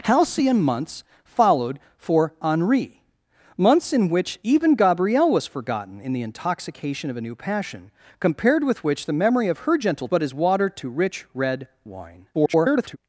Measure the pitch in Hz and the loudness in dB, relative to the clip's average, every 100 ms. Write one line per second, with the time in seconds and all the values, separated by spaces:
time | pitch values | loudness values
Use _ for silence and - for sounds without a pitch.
0 | - 262 349 - 269 240 147 120 160 - | 4 2 2 0 2 2 2 0 -6 -12
1 | _ _ _ - 214 147 120 139 _ _ | _ _ _ 2 4 4 0 -8 _ _
2 | - 160 156 _ 160 160 180 262 156 _ | 0 2 2 _ -2 0 2 0 -2 _
3 | _ _ _ _ _ - 190 320 - 269 | _ _ _ _ _ 0 4 4 2 0
4 | 185 175 180 - 214 311 320 254 190 175 | 2 0 -2 -8 0 2 2 4 2 2
5 | 190 247 330 190 - 139 120 110 98 98 | 0 2 2 2 -2 -10 -6 -6 -8 -12
6 | 127 127 113 - 175 175 - - 147 143 | -6 -4 -6 -6 -6 -6 -8 -10 -8 -6
7 | 147 120 117 117 - 208 185 95 92 _ | -8 -8 -10 -10 -6 -6 -6 -14 -18 _
8 | - _ 180 156 233 311 277 226 156 143 | -20 _ -2 2 2 2 0 -2 -2 -4
9 | - 151 208 247 208 160 - 330 214 147 | -2 0 2 2 0 -2 0 0 0 -4
10 | 127 175 147 135 175 196 196 - 131 127 | -2 -2 -2 -2 0 0 -2 -4 -10 -4
11 | 185 - - 127 131 131 131 _ 110 95 | -4 -4 -12 -4 -4 -4 -10 _ -18 -16
12 | 85 90 92 160 151 160 170 285 - - | -16 -20 -8 0 2 4 4 0 -2 -16